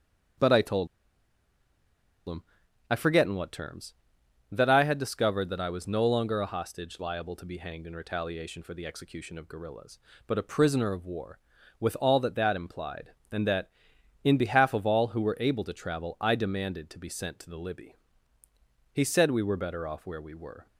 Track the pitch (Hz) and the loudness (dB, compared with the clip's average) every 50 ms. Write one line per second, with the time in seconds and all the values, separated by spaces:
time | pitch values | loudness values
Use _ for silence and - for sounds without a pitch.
0 | _ _ _ _ _ _ _ _ 135 127 127 113 104 - 104 98 90 - _ _ | _ _ _ _ _ _ _ _ 6 6 6 6 6 4 0 -2 -2 -2 _ _
1 | _ _ _ _ _ _ _ _ _ _ _ _ _ _ _ _ _ _ _ _ | _ _ _ _ _ _ _ _ _ _ _ _ _ _ _ _ _ _ _ _
2 | _ _ _ _ _ 90 85 82 _ _ _ _ _ _ _ _ _ _ 117 - | _ _ _ _ _ -10 -10 -10 _ _ _ _ _ _ _ _ _ _ -2 2
3 | - 160 156 170 - 92 101 92 85 - - - 80 - 85 87 - - _ _ | 2 4 6 6 4 4 0 -4 -4 -6 -8 -10 -10 -10 -10 -14 -16 -16 _ _
4 | _ _ _ _ _ _ _ _ _ _ 104 104 127 123 135 139 147 151 147 139 | _ _ _ _ _ _ _ _ _ _ 0 2 4 6 6 6 6 4 0 -2
5 | 135 - - - 117 107 98 98 98 87 95 90 90 87 87 90 - 98 101 107 | -2 -6 -2 2 2 2 2 2 -2 -2 -2 -4 -4 -4 -4 -6 -4 -2 2 4
6 | 117 117 120 117 113 110 110 104 101 - - 90 87 - - - 87 82 - - | 4 4 4 2 2 0 0 -2 -2 -2 -4 -6 -6 -6 -10 -12 -12 -12 -10 -8
7 | 90 85 85 85 85 87 87 - - 87 90 87 90 87 82 82 82 82 82 82 | -6 -6 -4 -6 -6 -8 -10 -10 -10 -10 -10 -8 -8 -10 -10 -10 -10 -10 -10 -12
8 | 82 - 90 87 82 85 85 82 80 80 - 87 82 - 90 85 85 80 - - | -10 -6 -4 -4 -4 -4 -6 -8 -8 -10 -12 -12 -12 -12 -10 -8 -8 -10 -10 -12
9 | 92 - - 82 78 - 85 80 80 _ - 80 85 80 67 53 - - - _ | -16 -12 -12 -12 -10 -10 -12 -14 -12 _ -12 -12 -12 -12 -12 -14 -16 -18 -20 _
10 | _ _ - - _ - 113 104 95 - - - 151 147 139 131 117 104 95 90 | _ _ -20 -20 _ -2 -2 -2 0 -2 2 4 4 6 6 2 2 2 0 -4
11 | 87 90 87 80 65 - 82 _ _ _ _ _ - - _ _ 113 113 - - | -6 -8 -8 -8 -8 -10 -16 _ _ _ _ _ -20 -20 _ _ -2 -2 0 2
12 | 135 131 135 135 123 113 95 113 110 107 101 90 87 85 - - 80 73 69 - | 2 4 4 4 2 0 0 2 2 2 2 0 -4 -6 -8 -8 -8 -8 -8 -10
13 | - - - _ _ _ - 107 104 104 98 95 92 _ _ _ _ _ _ _ | -14 -16 -20 _ _ _ -2 0 2 2 2 2 0 _ _ _ _ _ _ _
14 | _ _ _ _ - 143 139 131 123 - 135 135 131 131 - 107 98 110 107 113 | _ _ _ _ 4 4 4 4 4 4 6 6 6 6 2 0 2 2 4 4
15 | 117 117 - 120 107 107 - - 117 139 143 110 92 - 85 - - 90 82 82 | 2 2 0 0 0 0 0 0 0 0 0 0 -4 -6 -8 -8 -6 -6 -6 -4
16 | 85 85 - _ 104 110 117 117 107 98 95 95 95 95 90 82 78 78 - 85 | -6 -8 -6 _ 2 2 2 2 2 -2 0 -2 -2 -2 -4 -6 -10 -12 -14 -12
17 | 87 85 - - 98 85 80 _ - - 85 82 82 92 85 - - - - _ | -12 -10 -8 -8 -8 -8 -8 _ -16 -12 -10 -8 -8 -8 -8 -10 -14 -20 -20 _
18 | _ _ _ _ _ _ _ _ _ _ _ _ _ _ _ _ _ _ _ - | _ _ _ _ _ _ _ _ _ _ _ _ _ _ _ _ _ _ _ -2
19 | 139 - - 175 165 147 127 117 104 101 101 87 92 87 85 85 82 78 76 71 | -2 2 4 4 4 6 4 2 2 2 0 0 -2 -4 -4 -6 -6 -6 -8 -8
20 | - 92 82 78 76 78 78 80 80 67 - - - _ _ | -8 -10 -10 -10 -10 -12 -14 -14 -14 -14 -14 -16 -20 _ _